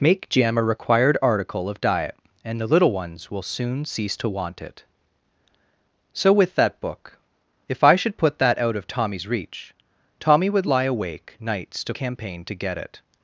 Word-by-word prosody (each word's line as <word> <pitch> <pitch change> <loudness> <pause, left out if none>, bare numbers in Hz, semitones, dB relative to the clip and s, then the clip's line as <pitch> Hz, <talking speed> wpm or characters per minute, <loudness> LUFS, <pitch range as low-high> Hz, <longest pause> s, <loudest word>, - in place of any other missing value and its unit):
Make 180 +7 +3
jam 115 -3 +3
a 115 - +3
required 115 +5 +3
article 100 -4 0
of 105 - -8
diet - - 0 0.3
and 115 +1 -6
the 110 - -3
little 165 +4 +5
ones 85 -4 -8
will 100 -2 -7
soon 125 +9 -4
cease 105 -8 -4
to 115 - -2
want 95 -3 -6
it. - - -14 1.3
So 195 - +5
with 190 -3 +3
that - - +2
book. - - -10 0.5
If - - -5
I - - +10
should 200 +3 -2
put 150 -2 +1
that 125 -2 +4
out 115 -2 0
of 100 -3 -6
Tommy's 100 -6 -3
reach, 110 -7 -6 0.4
Tommy 155 +5 +5
would 200 -2 +1
lie 130 -4 +2
awake 105 -11 -5
nights - - -5
to - - -5
campaign 110 -10 -7
to 105 - -7
get 90 -2 -5
it. - - -12
115 Hz, 180 wpm, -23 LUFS, 100-145 Hz, 1.3 s, I